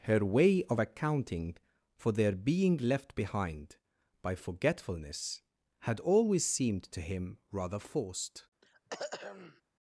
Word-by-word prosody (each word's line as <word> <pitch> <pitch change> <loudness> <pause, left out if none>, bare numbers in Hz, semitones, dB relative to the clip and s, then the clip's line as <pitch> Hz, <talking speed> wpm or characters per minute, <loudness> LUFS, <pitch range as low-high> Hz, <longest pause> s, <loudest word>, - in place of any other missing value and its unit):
Her 110 -1 +4
way 175 - +6
of 120 -1 +2
accounting 110 - -2 0.4
for 115 - 0
their 105 -1 +4
being 170 - +3
left 135 +2 -1
behind 95 -8 -4 0.5
by 90 - -2
forgetfulness 90 - -3 0.4
had 115 -2 -2
always 195 -2 +5
seemed 110 - +1
to 90 - -7
him 90 +4 -6
rather 100 +1 -4
forced. 95 -2 -5
105 Hz, 110 wpm, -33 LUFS, 90-140 Hz, 0.5 s, way